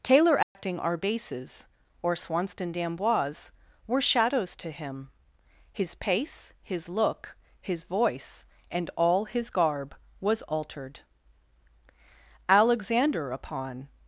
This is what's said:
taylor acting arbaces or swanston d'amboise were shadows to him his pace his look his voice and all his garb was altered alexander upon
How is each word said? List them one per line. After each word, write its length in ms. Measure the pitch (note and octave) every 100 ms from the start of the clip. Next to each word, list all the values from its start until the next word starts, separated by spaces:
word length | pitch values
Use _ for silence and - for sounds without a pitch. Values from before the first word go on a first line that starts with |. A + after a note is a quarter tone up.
taylor 360 | - C4+ E4+ D4+
acting 400 | - - G3 F3+
arbaces 880 | E3 E3+ G3 A3+ - B2+ B2+ - - _ _ _
or 140 | F3
swanston 560 | E3+ - E3 F#3+ - F3+
d'amboise 800 | E3+ E3+ E3+ G#3 G#3+ C#3+ D3 - _ - _
were 160 | - B3+
shadows 540 | C4 B3+ A3+ C4+ F#3
to 160 | - E3+
him 400 | D3+ D3 C3+ C3+ _ _ _ _ _ -
his 220 | - F3+
pace 600 | - - F#3+ D4 - - _
his 260 | - F3+ E3
look 460 | F#3+ G3 - - - _ _
his 220 | - E3+
voice 640 | - F#3+ A3+ C3 - - - _ _
and 180 | F3 F3 -
all 280 | E3+ F#3
his 260 | G#3+ A#3+ A#3
garb 480 | F#3+ D#3+ D3 C#3 - - -
was 200 | G3 A3
altered 580 | - D#3 D3+ - C3+ C#3 _ _ _ _ _ _ _ _ - _ - - - - -
alexander 840 | G3 A#3 A#3+ F#3+ A#3 D4 G3+ C#3
upon 560 | C3 - C#3+ C3 B2+ C#3+ _